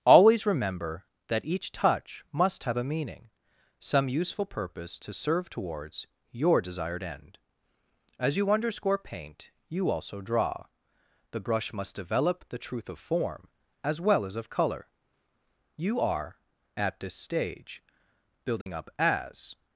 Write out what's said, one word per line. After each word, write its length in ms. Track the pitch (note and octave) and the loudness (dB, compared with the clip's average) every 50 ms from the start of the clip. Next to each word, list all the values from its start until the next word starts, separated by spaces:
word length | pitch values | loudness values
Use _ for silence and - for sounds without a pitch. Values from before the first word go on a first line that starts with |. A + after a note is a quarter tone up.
| _ | _
Always 420 | B2+ C3+ E3+ G3 A3 A#3 A3 - | 12 10 12 12 10 8 6 2
remember 580 | G#3+ F#3+ C#3 G#2+ G2 F#2+ E2+ F2 D#2+ D#2+ F#2 - _ _ _ _ | 0 0 2 0 0 -2 -2 -4 -6 -6 -8 -10 _ _ _ _
that 180 | - A2+ A2 - | -2 -2 -2 0
each 260 | D3+ F3 F#3+ - - | -2 -4 -4 -4 -8
touch 540 | - - - F3 A#2+ - _ - - - - _ | -4 2 2 4 2 2 _ -12 -20 -20 -16 _
must 320 | - D3 F3 F#3+ - - - | 0 2 2 2 2 -2 -4
have 140 | C3 A2+ | -2 -2
a 60 | A#2+ B2 | -2 -2
meaning, 460 | C3+ D3+ D#3+ D3+ G#2+ D#2 D2 - - _ _ _ _ _ _ _ _ _ _ | -2 -4 -4 -4 -6 -8 -14 -18 -20 _ _ _ _ _ _ _ _ _ _
some 300 | - - - C#3 C3+ C3 | -4 2 2 2 2 2
useful 380 | B2 D3+ F3+ - - - G3+ | 0 -2 -2 -2 -4 -4 -6
purpose 500 | - - A2 F#2+ F2 _ E2+ E2+ E2+ - | -4 -4 -6 -6 -6 _ -8 -8 -8 -10
to 160 | - - - G2 | -10 -8 -6 -4
serve 340 | - - D3 D#3+ F3+ F3+ | -2 0 0 0 0 -2
towards 600 | - - - G2 E2+ D#2+ D2 D2+ D#2+ - - - _ _ _ _ _ | -4 -8 -6 -4 -4 -4 -6 -8 -8 -10 -12 -12 _ _ _ _ _
your 280 | - A#2 C#3 F3 E3+ A#2+ | -6 0 2 4 4 4
desired 440 | F2+ F2+ F2+ F2+ E2 E2+ F2 F2+ F#2 | 2 -2 -4 -4 -4 -4 -4 -4 -6
end. 340 | E2+ D2 C#2+ C#2+ - - - _ _ _ _ _ _ _ _ _ _ _ _ _ _ _ - | -6 -8 -10 -14 -20 -20 -20 _ _ _ _ _ _ _ _ _ _ _ _ _ _ _ -2
As 160 | A#2 C#3 C#3+ | -2 0 0
you 120 | F#3 G3+ G2 | 0 2 2
underscore 480 | G#2 G#2+ A2 A#3 - - - - G2 | 2 0 0 -2 -4 -2 0 0 0
paint 540 | - - - A2 F2+ D2+ D2+ D2+ - - - _ _ _ _ | 0 -4 -10 -10 -10 -10 -12 -16 -18 -20 -20 _ _ _ _
you 200 | D#3+ F#3 G3 D3 | -4 -2 0 0
also 280 | F#2 D#2+ - - - G2+ | 0 0 -2 -6 -8 -8
draw. 460 | F#2+ G#2 A#2 A#2 A2+ - - - - _ _ _ _ _ _ _ _ _ _ _ _ _ | -4 0 2 2 2 2 -2 -6 -10 _ _ _ _ _ _ _ _ _ _ _ _ _
The 80 | - A2+ | -8 -6
brush 320 | F#2+ A#2+ A2+ A2 - - | 0 0 0 0 0 -4
must 240 | - G2+ G2 - - | -6 -4 -4 -4 -4
develop 540 | - F#2 F2 G#2+ A#2+ D3 E3+ F3+ - - _ | -6 -4 0 0 2 2 2 -2 -4 -8 _
the 80 | - | -10
truth 320 | - - - C3 A#2+ - - | -10 -8 -6 -6 -6 -6 -8
of 100 | F2 - | -12 -12
form 480 | - - D#3+ F3 D3 F#2 D2+ - - _ _ _ _ _ _ _ - | -4 -2 -2 0 0 -2 -4 -8 -16 _ _ _ _ _ _ _ -4
as 180 | C#3+ D#3 D#3 | -4 -4 0
well 240 | F3 G#3 G3 C3+ G2+ | 2 4 4 4 2
as 100 | F#2+ F#2+ | -2 -4
of 140 | A2+ A2+ - | -6 -8 -4
colour. 380 | - - E3+ B2+ E2+ C2+ - _ _ _ _ _ _ _ _ _ _ _ _ _ _ _ _ _ _ | 0 0 0 0 0 -4 -8 _ _ _ _ _ _ _ _ _ _ _ _ _ _ _ _ _ _
You 220 | - D#3+ G3 A#3+ B3 | -4 -2 -2 0 0
are, 360 | - G#3 F2 D2+ D2 D#2+ - _ _ _ _ _ _ _ _ | 0 0 0 -2 -4 -8 -12 _ _ _ _ _ _ _ _
at 220 | - G#2 F#2+ - _ | -2 -2 -2 -2 _
this 160 | - F#2 - | -6 -4 -4
stage, 680 | - - - E3 E3 A#2+ F2 C#2 - - - - - _ _ _ _ _ _ _ _ _ _ _ _ _ | -4 -4 -2 -2 -2 -2 -2 -6 -10 -14 -16 -18 -18 _ _ _ _ _ _ _ _ _ _ _ _ _
building 300 | C3 A#2 G2+ - F#2+ F2 | -4 -4 -2 -4 -6 -6
up 160 | D#2+ D#2 - _ | -6 -8 -10 _
as 580 | - D#3+ E3+ B2+ D#2 B1+ - - - - - - _ _ _ _ | 0 2 2 2 0 -4 -6 -6 -6 -6 -6 -6 _ _ _ _